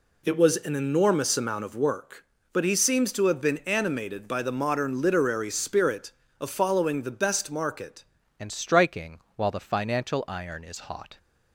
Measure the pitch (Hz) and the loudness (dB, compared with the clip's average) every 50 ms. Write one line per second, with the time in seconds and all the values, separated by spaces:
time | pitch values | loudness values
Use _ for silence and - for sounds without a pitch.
0 | _ _ _ _ _ 160 160 160 170 160 - - - 151 147 139 139 139 143 160 | _ _ _ _ _ -2 4 6 6 6 6 2 -2 -2 -2 0 0 2 2 4
1 | 196 208 190 151 131 - - 135 120 113 107 104 104 98 104 113 139 147 113 90 | 4 6 4 4 2 0 0 0 0 -2 -2 -4 -6 -8 -2 0 0 0 0 -2
2 | - _ - - _ _ _ _ _ _ _ 185 165 180 202 190 - - 262 254 | -8 _ -20 -20 _ _ _ _ _ _ _ 0 0 2 2 2 2 2 2 2
3 | 254 214 - - 196 185 170 135 135 147 143 156 - 185 202 220 214 185 143 120 | 2 0 2 2 2 2 2 2 0 -2 -2 -2 -2 -2 -2 0 0 0 -2 -4
4 | 110 98 101 101 104 - 127 127 123 127 127 131 143 147 147 143 143 135 131 127 | -4 -6 -8 -10 -8 -6 -4 -2 -2 -2 -2 -2 0 0 0 0 0 -2 -2 0
5 | 143 185 185 175 139 123 113 110 110 104 - - - - - 202 185 143 110 101 | 0 2 4 4 2 2 0 -2 -4 -4 -4 -6 -6 0 2 2 2 2 0 -2
6 | - - _ _ _ _ _ _ - 139 - - 190 185 196 185 170 156 147 143 | -10 -16 _ _ _ _ _ _ -10 -8 -2 0 0 2 2 2 2 2 0 -2
7 | 120 127 120 107 196 202 202 - - - 147 151 160 151 - - 92 80 - - | -4 -6 -2 0 0 0 0 -2 -4 -4 -6 -4 -4 -4 -4 -6 -14 -14 -14 -20
8 | - _ _ _ _ _ _ _ 107 104 - - - - 165 170 185 - - 101 | -20 _ _ _ _ _ _ _ -12 -10 -8 -10 -2 4 4 4 4 4 0 -10
9 | 80 82 82 80 _ _ _ - 107 101 - 85 - - - 104 104 110 120 123 | -12 -12 -16 -18 _ _ _ -2 -2 0 0 -2 -4 -2 -2 -2 0 0 -2 -4
10 | 127 - 143 139 - - 95 90 90 87 82 82 82 82 - - - - - - | -2 -2 -4 -4 -4 -6 -8 -8 -8 -8 -12 -12 -12 -14 -16 -16 -12 -12 -12 -12
11 | - - - _ _ _ _ _ _ _ | -12 -18 -20 _ _ _ _ _ _ _